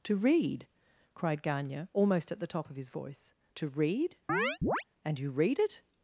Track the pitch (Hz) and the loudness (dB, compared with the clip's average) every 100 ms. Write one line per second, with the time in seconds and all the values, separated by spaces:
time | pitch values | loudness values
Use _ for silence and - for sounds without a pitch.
0 | - 202 233 330 160 139 - _ _ _ | 0 2 4 4 2 -4 -10 _ _ _
1 | _ - 170 151 156 139 143 143 180 208 | _ -4 -2 0 -2 -2 -4 -8 -4 2
2 | 202 180 - - 170 170 156 135 127 156 | 4 4 0 -8 -4 -6 -6 -12 -10 -8
3 | 135 139 - _ _ - 156 135 151 220 | -10 -12 -20 _ _ -8 -4 2 2 2
4 | 349 - - 359 494 679 - - - _ | -2 -4 -4 0 0 -2 -2 -2 -4 _
5 | 156 139 143 131 180 277 427 - _ _ | -6 -4 -4 0 2 2 0 -2 _ _